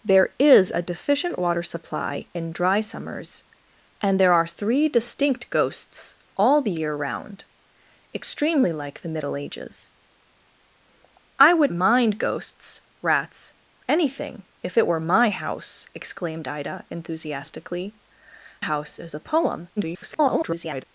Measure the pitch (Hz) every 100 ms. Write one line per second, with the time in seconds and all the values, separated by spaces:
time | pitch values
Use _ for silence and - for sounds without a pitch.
0 | 208 190 - - 294 240 185 - 175 170
1 | - 285 349 311 175 175 175 160 - 151
2 | - 139 - 175 165 160 180 202 214 147
3 | 156 - - - - _ _ _ _ _
4 | 196 190 185 170 165 - 202 262 302 240
5 | - - 294 254 - 156 139 - - -
6 | - - _ - 220 294 240 165 156 147
7 | 143 104 - 202 - _ _ _ _ _
8 | _ - - - 302 320 202 156 143 -
9 | 170 156 143 143 143 - 62 - - _
10 | _ _ _ _ _ _ _ _ _ _
11 | _ _ _ - 302 339 285 175 185 247
12 | 233 208 107 113 - - - - _ _
13 | 170 147 147 - - _ _ _ - 311
14 | 311 - 101 - - _ 185 240 170 160
15 | 160 190 240 160 156 87 - - - -
16 | - - 170 160 151 151 151 175 - 170
17 | 170 160 151 139 - 160 - 180 196 _
18 | _ _ - - - - - 151 151 -
19 | 165 - - 320 - - 170 - 165 175
20 | - - 294 311 - 170 165 139 -